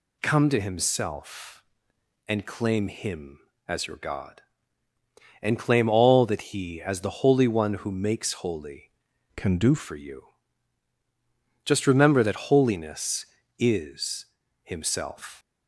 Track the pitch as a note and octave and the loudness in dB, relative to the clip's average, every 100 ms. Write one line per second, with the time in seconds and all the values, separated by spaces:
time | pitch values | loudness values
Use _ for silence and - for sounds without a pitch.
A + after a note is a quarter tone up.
0 | _ _ - D3+ D3 B2+ G2 F2+ - - | _ _ 0 2 4 2 -2 -4 -4 -4
1 | G2 D2 - - - - _ _ _ _ | -6 -8 -14 -18 -18 -20 _ _ _ _
2 | _ _ - G#2 - - A2+ A2 G2 - | _ _ -6 -6 -6 -4 0 0 -2 -6
3 | A2 E2 C#2+ C#2 _ _ - E2+ - - | -8 -8 -12 -20 _ _ -8 -6 -6 -10
4 | D#2+ C#2 C#2 - _ _ _ _ _ _ | -8 -8 -10 -20 _ _ _ _ _ _
5 | _ _ _ _ G#2 A#2 - A#2+ A2+ A2 | _ _ _ _ -4 -4 2 2 4 6
6 | B2 B2+ A2+ G2+ - G2+ F2 E2 F#2+ F#2 | 8 8 6 -2 -6 -8 -8 -8 -6 -4
7 | G2 - C3+ C3 B2 A2 G#2 G2 G#2+ F#2+ | -6 2 4 4 4 2 -2 -2 -6 -4
8 | G#2 A2+ - - A2+ D#2+ D2 C#2 _ _ | -4 -4 -6 -6 -8 -8 -12 -16 _ _
9 | _ _ _ - G2 F2 A#2 D3+ - D2+ | _ _ _ -4 -2 2 2 2 -4 -14
10 | C#2+ C2+ _ _ _ _ _ _ _ _ | -14 -16 _ _ _ _ _ _ _ _
11 | _ _ _ _ _ _ - D3 - C3 | _ _ _ _ _ _ -2 2 4 6
12 | D3 C#3 G#2+ - - C#3+ B2+ F#2 D#2 D#2 | 6 6 2 -2 2 4 4 0 -6 -10
13 | - - - _ _ _ A#2+ G2+ D2 - | -8 -8 -10 _ _ _ 0 0 -4 -12
14 | - - - _ _ _ - F2 D2+ - | -10 -10 -14 _ _ _ -12 -8 -6 -6
15 | C#2+ - - - _ _ | -8 -12 -18 -20 _ _